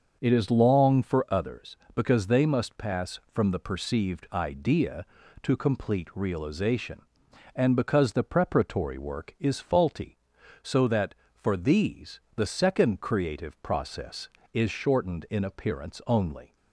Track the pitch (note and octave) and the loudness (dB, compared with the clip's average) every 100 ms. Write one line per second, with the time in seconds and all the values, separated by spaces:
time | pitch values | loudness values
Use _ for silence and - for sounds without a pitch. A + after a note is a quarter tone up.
0 | _ _ A#2+ A#2+ G2+ A#2 A#2+ C#3 C3+ C3+ | _ _ 2 2 4 4 6 6 6 4
1 | - C3 - F#2+ B2+ A#2+ - - - - | 2 0 2 -2 -2 -12 -20 -20 -8 -4
2 | A2+ B2 F#2 B2 D3+ C3 G#2+ - A2 F#2 | 2 0 4 2 2 0 -4 -8 -6 -4
3 | F#2 - _ - G2+ F2+ - F#2 - A#2+ | -6 -10 _ 0 0 0 -6 -8 -2 -2
4 | F#2+ F2 - F#2 D#2 C#2 C#2+ E3 B2 C#2+ | -2 -4 -8 -6 -6 -4 0 0 0 -4
5 | - _ - - - C3 D3 C3+ - G2 | -14 _ -20 -10 -2 0 0 -2 -2 -4
6 | D#2+ - G2 E2 D2+ D2+ G2+ A#2+ - - | -4 -6 -4 -4 -6 -4 -2 -2 -4 -14
7 | _ _ _ - - - B2+ B2 - D3 | _ _ _ -20 -14 0 2 2 2 2
8 | C3+ B2+ - E3+ F3+ C#3+ - G2 D2 C2 | 2 0 0 -2 2 2 2 -2 -4 -6
9 | C#2 C#2+ - _ C#3 C3 - F3 E3 - | -8 -10 -12 _ -4 -4 2 2 2 -2
10 | - _ _ _ - - - C3+ B2+ A2 | -12 _ _ _ -20 -20 -2 0 2 0
11 | F#2+ - _ _ A2+ F#2+ F#2 G3+ F3 - | -2 -8 _ _ -2 0 2 2 2 -4
12 | D#2 - _ - G#2 - F#3 - D3+ F#2+ | -18 -20 _ -4 -4 0 0 4 2 2
13 | - G#2+ E2+ D2+ D#2 - - D2 C2+ - | -2 -2 -2 -6 -10 -12 -4 -4 -4 -12
14 | - - - _ _ A2+ A2+ - C#3+ C3 | -12 -14 -16 _ _ -2 -2 0 0 0
15 | F#2 E2+ - A2 G2 - A2+ C#2 D#2 - | 0 -6 -4 -4 -4 -4 -4 -4 -10 -12
16 | - A#2 F2 C2+ B1 _ _ | 0 0 0 -4 -14 _ _